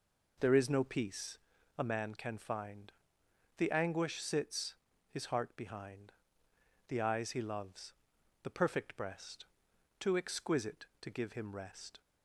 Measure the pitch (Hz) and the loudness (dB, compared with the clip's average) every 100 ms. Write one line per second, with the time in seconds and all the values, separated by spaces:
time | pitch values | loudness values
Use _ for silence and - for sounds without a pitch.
0 | _ _ _ _ 131 135 123 139 131 139 | _ _ _ _ 8 8 8 2 2 0
1 | 104 - - - _ _ _ - 120 110 | -2 -4 -10 -12 _ _ _ -4 0 0
2 | 107 110 123 110 - 110 104 104 98 _ | -2 -4 -6 -6 -4 -4 -4 -12 -18 _
3 | _ _ _ _ _ - 180 156 170 165 | _ _ _ _ _ -2 2 4 2 2
4 | 165 - - 156 - - - - _ _ | 0 -2 0 0 0 -6 -6 -10 _ _
5 | _ 143 - 123 117 - 110 110 98 98 | _ -10 0 0 -2 -8 -8 -8 -10 -14
6 | 98 _ _ _ _ _ _ _ - 123 | -20 _ _ _ _ _ _ _ -4 0
7 | 110 110 117 127 110 104 95 - - _ | 2 2 0 -2 -2 -2 -4 -12 -18 _
8 | _ _ _ _ 127 - 175 143 - - | _ _ _ _ -10 2 4 4 -4 -6
9 | 98 95 - - - _ _ _ _ _ | -6 -6 -14 -16 -18 _ _ _ _ _
10 | 202 180 - - - 151 107 - - _ | 2 2 0 -6 2 2 2 -8 -18 _
11 | 127 117 113 123 107 98 95 - - - | -8 -4 -2 -2 -4 -6 -8 -12 -16 -16
12 | _ _ | _ _